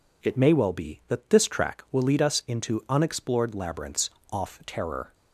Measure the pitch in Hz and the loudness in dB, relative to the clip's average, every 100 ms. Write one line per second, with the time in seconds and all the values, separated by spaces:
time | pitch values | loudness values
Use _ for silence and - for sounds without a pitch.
0 | _ _ 110 127 135 160 101 90 78 76 | _ _ -4 4 4 6 2 -2 -8 -12
1 | _ 123 _ 214 - - 73 - - 131 | _ -8 _ 4 4 -2 -4 -4 -4 0
2 | 127 143 147 - - 117 - 107 - 135 | 2 2 2 0 -4 -6 -2 -4 0 0
3 | 160 - - 120 117 104 87 78 71 - | 0 -4 -2 0 -2 -4 -6 -6 -8 -6
4 | - _ _ 104 90 - - - 85 65 | -6 _ _ -6 -6 -10 -10 -6 -6 -6
5 | - _ _ | -10 _ _